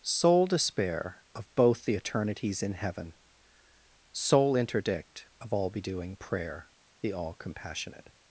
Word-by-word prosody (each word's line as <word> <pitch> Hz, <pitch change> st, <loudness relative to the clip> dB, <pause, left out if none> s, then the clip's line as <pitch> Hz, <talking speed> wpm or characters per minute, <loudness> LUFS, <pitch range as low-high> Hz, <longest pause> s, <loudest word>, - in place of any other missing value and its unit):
sole 175 Hz, +2 st, +6 dB
despair 95 Hz, -, 0 dB
Of 115 Hz, -3 st, -13 dB
both 120 Hz, -2 st, +5 dB
the 115 Hz, -, +2 dB
eternities 105 Hz, -1 st, -2 dB
in 100 Hz, -, -2 dB
Heaven! 90 Hz, -4 st, -7 dB, 1.0 s
Sole 140 Hz, -1 st, +5 dB
interdict 120 Hz, -2 st, -2 dB
of -, -, -10 dB
all 100 Hz, -3 st, 0 dB
bedewing 95 Hz, -2 st, -7 dB
prayer, 85 Hz, -3 st, -7 dB, 0.3 s
The 110 Hz, -3 st, -2 dB
all 85 Hz, -3 st, -7 dB
compassionate! -, -, -10 dB
105 Hz, 125 wpm, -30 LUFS, 90-120 Hz, 1.0 s, sole